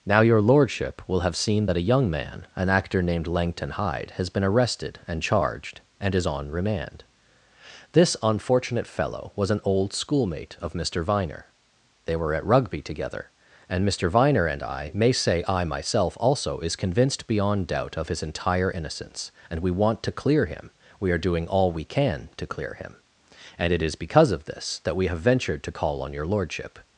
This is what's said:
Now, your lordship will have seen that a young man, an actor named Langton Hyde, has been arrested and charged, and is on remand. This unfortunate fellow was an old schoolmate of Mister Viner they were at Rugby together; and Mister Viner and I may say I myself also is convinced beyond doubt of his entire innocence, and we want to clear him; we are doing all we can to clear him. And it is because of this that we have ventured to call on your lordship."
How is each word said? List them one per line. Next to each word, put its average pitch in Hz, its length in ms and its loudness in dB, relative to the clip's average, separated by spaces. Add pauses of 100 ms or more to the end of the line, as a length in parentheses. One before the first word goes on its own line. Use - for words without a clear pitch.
Now, 104 160 6
your 113 200 6
lordship 120 680 2
will 92 120 0
have 87 160 0
seen 107 320 0
that 90 120 2
a 87 120 0
young 127 200 4
man, 73 460 -6
an 92 140 0
actor 95 340 2
named 85 240 0
Langton 85 440 -2
Hyde, 82 460 -4
has 92 120 -2
been 98 160 -2
arrested 104 640 0
and 80 120 -4
charged, 71 600 -2 (180)
and 98 160 0
is 87 120 2
on 73 240 -4
remand. 87 520 -4 (920)
This 165 300 6
unfortunate 117 640 0
fellow - 480 -6
was 101 160 0
an 104 140 2
old 95 280 2
schoolmate 113 680 -2
of 87 140 -6
Mister 85 280 -4
Viner 95 440 -2 (580)
they 82 100 -2
were 80 180 -2
at 80 140 -2
Rugby 104 340 2
together; - 520 -8 (360)
and 95 160 0
Mister 98 240 0
Viner 117 380 4
and 71 160 -4
I 67 320 -8
may 113 160 4
say 90 380 0
I 92 160 0
myself 80 560 -2
also 117 400 0
is 82 160 -4
convinced 120 500 0
beyond 101 400 0
doubt 67 300 -4
of 80 100 -4
his 85 160 -4
entire 90 480 0
innocence, - 640 -10 (180)
and 85 80 -4
we 90 140 2
want 104 320 2
to - 80 -2
clear 139 320 2
him; - 260 -10 (300)
we 95 100 2
are 85 80 2
doing 85 300 0
all 95 240 4
we 80 100 -4
can 87 540 -2
to - 100 -8
clear - 280 -8
him. - 260 -16 (580)
And 87 140 2
it 82 100 0
is 80 140 -2
because 139 340 4
of 78 140 -4
this - 400 -10
that 80 100 -2
we 92 140 0
have 85 100 -2
ventured 92 460 0
to 82 80 -8
call 73 300 -2
on 69 100 -8
your 73 140 -6
lordship." 92 520 -4 (180)